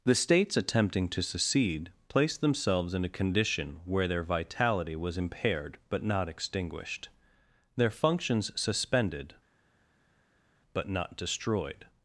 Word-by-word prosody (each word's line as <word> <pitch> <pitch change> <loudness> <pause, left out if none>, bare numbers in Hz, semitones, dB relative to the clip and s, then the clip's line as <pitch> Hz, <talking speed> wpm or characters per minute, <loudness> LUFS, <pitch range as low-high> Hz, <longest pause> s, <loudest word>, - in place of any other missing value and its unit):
The 125 0 +6
States 195 +3 +5
attempting 95 -5 +2
to 95 - -2
secede 90 - +1 0.2
placed 150 +2 +2
themselves 100 -12 +1
in 90 -1 0
a - - -4
condition 95 -5 0
where 95 0 +1
their 85 -1 -1
vitality 85 +1 0
was 85 +2 -4
impaired, 90 -1 -2
but - - -2
not 100 -4 0
extinguished; 85 0 -6 0.7
their 120 -4 +3
functions 125 - +1
suspended, 85 - 0 1.4
but - - -3
not - - -4
destroyed. - - -2
95 Hz, 120 wpm, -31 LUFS, 85-120 Hz, 1.4 s, The